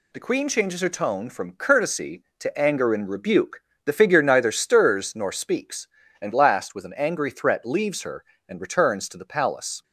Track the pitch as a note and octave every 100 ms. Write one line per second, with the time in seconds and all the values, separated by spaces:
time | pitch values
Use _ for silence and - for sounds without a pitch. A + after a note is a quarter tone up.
0 | _ C3 - C4 C#4+ B3 G3 F3 F3+ -
1 | D3+ G2 A#2+ - F2+ - - C#4 F#3 -
2 | C3+ E3+ _ _ - - D3 C#3+ B2 G#2+
3 | G2 G2 C#3+ F#3+ - - _ _ - C#3+
4 | G#3+ E3+ C#3+ C3 A2+ - - A#3 D#3+ G2
5 | F#2 A2 G2 - - E3+ - - - _
6 | _ _ G#2 A#2+ C#3 G2 - G2+ F2+ -
7 | D3 E3+ C#3+ - C3+ G2+ A2+ E3 G#3+ E3+
8 | - C#2 _ _ _ F2+ F#2 - D3+ G2+
9 | - F2+ F2+ D3 B2 C2+ - - _